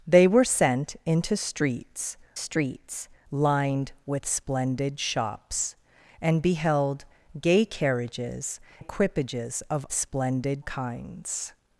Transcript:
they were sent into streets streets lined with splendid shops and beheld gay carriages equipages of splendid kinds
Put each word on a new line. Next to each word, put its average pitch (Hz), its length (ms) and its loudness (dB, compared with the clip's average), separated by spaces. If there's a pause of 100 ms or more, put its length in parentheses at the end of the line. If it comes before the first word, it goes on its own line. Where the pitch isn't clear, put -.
they 180 200 10
were 226 160 8
sent 143 520 2 (100)
into 165 320 2
streets - 800 -4 (160)
streets - 760 -6 (220)
lined 139 640 2 (140)
with 139 200 -4
splendid 135 720 -2
shops - 760 -4 (440)
and 160 220 2
beheld 151 640 0 (360)
gay 180 240 4
carriages 123 960 -4 (200)
equipages 127 920 -4
of 143 220 -2
splendid 131 720 -2
kinds 131 920 -8 (260)